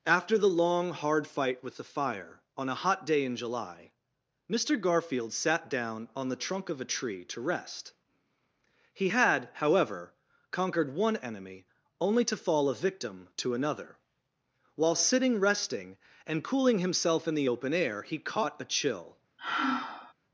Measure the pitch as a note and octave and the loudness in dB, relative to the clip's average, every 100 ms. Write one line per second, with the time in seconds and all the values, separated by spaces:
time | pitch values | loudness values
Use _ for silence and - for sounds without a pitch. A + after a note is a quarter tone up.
0 | - F3 F3+ A3 G3 E3+ E3+ F3 F3 D3 | 4 2 4 4 4 4 4 4 0 -2
1 | D3 D3+ D3 - C3 B2+ B2+ - - - | 2 2 0 -2 0 -2 -8 -10 -8 -2
2 | C3+ G2+ E2+ - _ - C3 B2 F3+ G3 | -2 -2 -10 -18 _ -6 -4 0 0 0
3 | C3+ D3+ C3 A#2 A#2 A#2+ F#2+ E2+ D#2+ _ | 2 2 2 -4 -4 -4 -6 -12 -20 _
4 | _ _ _ _ - A3+ - C#4+ F3+ E3+ | _ _ _ _ -4 -2 0 0 4 2
5 | E3 B2+ A2+ - D#3+ D#3+ B2+ C3 A#2 A2 | 2 -4 -2 -2 0 0 0 -2 -2 -6
6 | A#2 C3+ C3 B2+ - F#3+ F#3 C#3+ B2+ - | -8 -6 -4 -4 -4 -4 -4 -6 -4 -4
7 | B2+ F#2+ F2 - C3+ D3+ - - - _ | -4 -6 -8 -6 -4 -4 -6 -14 -16 _
8 | _ _ _ _ _ _ _ _ _ - | _ _ _ _ _ _ _ _ _ -2
9 | F#3+ A3+ A3 C#3+ A#2+ - D3+ F#3 B2 F#2+ | 0 4 4 4 -2 0 4 4 4 -2
10 | F2 _ _ _ _ - F#3 E3+ C#3+ D3 | -12 _ _ _ _ -2 0 0 -2 0
11 | A3 A3 B2 G#2 F#2+ F#2+ _ _ _ _ | 0 0 -6 -8 -12 -14 _ _ _ _
12 | F#3 A#3 A#3 - - D3+ C#3 A2+ F#3 F#3 | 0 2 2 -2 0 2 2 0 -2 -4
13 | A2+ F#2+ F#2 - B2+ B2 D3 G#2+ F2 - | -10 -10 -14 -6 -2 0 -2 -4 -10 -18
14 | _ _ _ _ _ _ _ - D#3+ E3 | _ _ _ _ _ _ _ 0 2 4
15 | - B3+ B3+ A3+ G3 G3+ - A2 F#2 - | 2 4 4 4 2 2 -2 -6 -8 -18
16 | _ - - D#3 - C4+ B3+ G#3+ F3+ D#3+ | _ -18 -4 -4 0 4 4 4 2 0
17 | E3+ D#3+ E3 D#3 C3+ A#2+ C3 E3+ C#3+ G#2 | 2 2 0 0 0 0 -2 0 -2 -4
18 | - D#3 - G#3+ F3+ - B2 - C#3+ G2 | -8 -8 -4 -2 -2 -4 -6 -2 -2 -4
19 | - _ _ _ - - C3 B2+ - - | -10 _ _ _ -4 0 0 -2 -6 -14
20 | - _ _ | -18 _ _